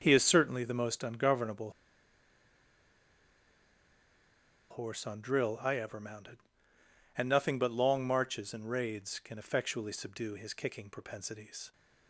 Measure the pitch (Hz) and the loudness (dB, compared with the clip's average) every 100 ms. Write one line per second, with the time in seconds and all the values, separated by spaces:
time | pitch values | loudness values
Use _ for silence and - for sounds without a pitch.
0 | 165 135 - 175 131 127 120 123 120 - | 8 8 8 6 6 -2 -2 0 -2 -2
1 | 123 113 135 131 113 104 107 - _ _ | -6 2 2 4 0 -6 -10 -12 _ _
2 | _ _ _ _ _ _ _ _ _ _ | _ _ _ _ _ _ _ _ _ _
3 | _ _ _ _ _ _ _ _ _ _ | _ _ _ _ _ _ _ _ _ _
4 | _ _ _ _ _ _ _ - 117 110 | _ _ _ _ _ _ _ -10 -8 -6
5 | 120 104 110 135 117 107 131 135 110 110 | -8 -8 0 2 2 0 -2 -2 -4 -10
6 | 104 107 95 123 _ _ _ _ _ _ | -12 -14 -16 -20 _ _ _ _ _ _
7 | _ - 127 139 156 135 123 117 127 135 | _ -4 4 4 4 2 0 4 4 4
8 | 127 131 131 - 101 113 110 123 117 107 | 2 0 0 -4 -8 -8 -4 -2 -2 -4
9 | 95 - - 107 - 135 - 123 104 - | -8 -12 -10 -14 -2 -2 0 -4 -6 -8
10 | - - 113 98 107 - 135 - 101 - | -10 -8 -8 -6 -10 -6 -6 -6 -12 -14
11 | - 107 - 110 107 - - _ _ _ | -12 -10 -10 -12 -14 -14 -16 _ _ _